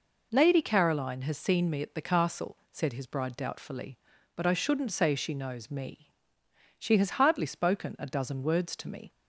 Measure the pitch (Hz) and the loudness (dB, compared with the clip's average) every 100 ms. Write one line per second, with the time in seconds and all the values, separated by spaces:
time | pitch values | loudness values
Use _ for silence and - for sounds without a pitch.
0 | _ _ _ 233 339 349 - 214 170 151 | _ _ _ 4 6 6 4 4 4 2
1 | 131 127 135 151 - 180 175 143 143 - | -2 -4 -4 -4 0 2 2 0 -4 -8
2 | - 180 170 - - - _ - 147 120 | 0 2 2 -2 -10 -10 _ -2 -2 -2
3 | 131 143 131 123 127 - - 131 - 131 | -6 -4 -4 -4 -8 -8 -10 -10 -10 -14
4 | _ _ _ - 175 180 - 285 262 - | _ _ _ -2 0 2 0 0 -2 2
5 | 160 139 - 143 131 123 110 139 131 - | 2 2 -2 -6 -6 -8 -8 -8 -8 -12
6 | _ _ _ _ _ _ _ _ - 214 | _ _ _ _ _ _ _ _ 2 4
7 | 196 - 294 320 147 - 175 196 143 - | 4 4 4 4 -4 0 0 0 -4 -8
8 | 143 139 127 135 139 165 175 - 147 - | -4 -4 -4 -4 0 0 -2 -10 -10 -12
9 | - _ | -14 _